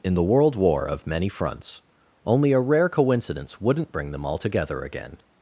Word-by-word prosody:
In 95 -1 0
the 85 - +2
world 135 - +4
war 95 -2 +2
of - - -6
many 80 +5 -2
fronts - - -8 0.4
only 135 +6 +4
a 130 - +5
rare 150 +7 +3
coincidence 130 -8 -1
wouldn't 135 +9 -1
bring 70 +1 -6
them 70 0 -9
all 70 - -4
together - - -3
again. - - -11
120 Hz, 190 wpm, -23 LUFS, 90-145 Hz, 0.4 s, a